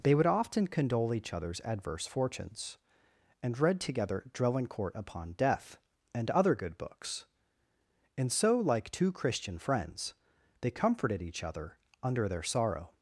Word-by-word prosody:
They 140 0 +8
would 160 +2 +6
often 205 +2 +4
condole 125 -9 +2
each 110 -4 -4
other's 85 +1 -5
adverse 100 -6 -4
fortunes, 130 -6 -3 0.7
and 120 -1 -2
read 175 +5 +5
together 115 - -2
Drelincourt 120 -6 0
upon 85 -5 -9
Death, - - +1 0.4
and 115 -1 -2
other 185 -3 +6
good 90 -7 -7
books; - - -7 0.9
and 130 -2 0
so, 220 - +6
like 120 - +2
two 180 +2 +2
Christian 110 - -2
friends, - - -1 0.5
they 125 - 0
comforted 180 - +1
each 85 0 -6
other - - -8 0.2
under 125 -5 +1
their 90 -3 -4
sorrow. 105 -4 0
120 Hz, 145 wpm, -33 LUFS, 95-145 Hz, 0.9 s, They